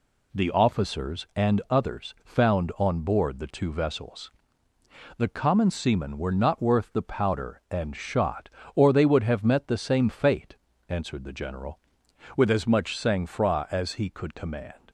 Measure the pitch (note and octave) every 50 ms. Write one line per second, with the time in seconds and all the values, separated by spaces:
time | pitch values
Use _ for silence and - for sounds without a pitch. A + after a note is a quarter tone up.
0 | _ _ _ _ _ _ - G2 F#2+ F2 - F#2+ G#2+ B2 - - G2 - - D2+
1 | C2 C2+ F2 - - _ _ - G2+ G#2 G#2 G2+ - _ B2+ C3+ A#2+ - - -
2 | - - - _ _ - - - A#2+ A2+ G#2 F#2+ F2+ D#2+ - - G2+ G2 F2 E2
3 | D#2 E2+ G#2 G#2+ F2 C#2+ C2 C2+ D#2 D2+ - - F#2+ E2+ D2+ E2 D#2+ D#2+ - -
4 | - - - - - - _ _ _ _ _ _ _ _ _ _ _ _ - -
5 | - - - - A#2+ A2 _ - - D3 F3+ G#3+ A3+ F#3+ - - - C3 A2 F#2
6 | D2 C#2+ C#2+ C#2+ E2 F#2 F#2 F#2+ A2+ C#3+ E3+ _ A#2 A#2 A#2+ A#2 G#2+ _ _ A2
7 | - - - - G#2 G2 F2 C#2 B1+ B1 - _ _ _ - F2+ D#2+ D2+ D2 -
8 | - - - B2+ G2+ C2+ A1 - - - _ - - - _ - C#3 C#3+ C3 C#3
9 | D3+ D3 D3 C3 G#2 A#2 A#2+ G#2 G#2 A2+ B2+ C#3 - - B2 G#2+ - - C3 C3
10 | B2+ A2 - - - C#3+ A2+ - - _ - _ _ _ _ _ _ - F2+ E2+
11 | D#2 - - C#2 C2 C#2 C2+ - D2+ C2+ C2 C2 C2+ C#2 - _ _ _ _ _
12 | _ _ _ _ - - - - C3 G#2+ A2 A2 - A2+ A2+ G#2+ F2+ - - -
13 | - A#2+ G#2 F#2 F2 - - - G#2+ G2 E2+ D2+ D2 - - F#2 F#2 F2 - -
14 | G#2+ F2+ _ - - D#2 - - - E2 D2+ D2 C2 B1 - - _ _